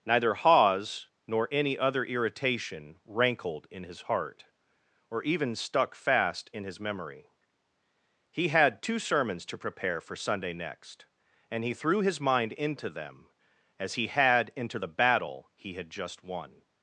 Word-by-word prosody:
Neither 120 Hz, +1 st, +4 dB
Hawes 105 Hz, -, +5 dB, 0.2 s
nor 110 Hz, +1 st, 0 dB
any 145 Hz, -1 st, +1 dB
other 135 Hz, -1 st, +1 dB
irritation 115 Hz, -, -3 dB
rankled 115 Hz, -8 st, 0 dB
in 95 Hz, -, -13 dB
his 90 Hz, -1 st, -14 dB
heart, -, -, -4 dB, 0.7 s
or 115 Hz, -, -4 dB
even 150 Hz, -7 st, 0 dB
stuck -, -, 0 dB
fast -, -, +1 dB
in 105 Hz, -, -9 dB
his 95 Hz, -2 st, -11 dB
memory. 105 Hz, -2 st, -8 dB, 1.0 s
He 165 Hz, +3 st, 0 dB
had 160 Hz, -2 st, +5 dB
two 230 Hz, 0 st, -2 dB
sermons 90 Hz, -, -1 dB
to -, -, -9 dB
prepare -, -, -4 dB
for -, -, -11 dB
Sunday 85 Hz, -, -3 dB
next, 85 Hz, -1 st, -12 dB, 0.5 s
and 115 Hz, 0 st, -3 dB
he 120 Hz, +1 st, -2 dB
threw 155 Hz, -, +1 dB
his 195 Hz, -5 st, +1 dB
mind 130 Hz, -5 st, +2 dB
into 150 Hz, -2 st, -4 dB
them 70 Hz, -3 st, -13 dB, 0.5 s
as -, -, -5 dB
he 115 Hz, -, -1 dB
had 125 Hz, -4 st, +5 dB
into 120 Hz, -4 st, -6 dB
the -, -, -5 dB
battle 120 Hz, -, +2 dB
he 95 Hz, -, -11 dB
had 90 Hz, -2 st, -10 dB
just 90 Hz, +2 st, -9 dB
won. 90 Hz, -6 st, -11 dB
115 Hz, 155 wpm, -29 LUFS, 95-135 Hz, 1.0 s, Hawes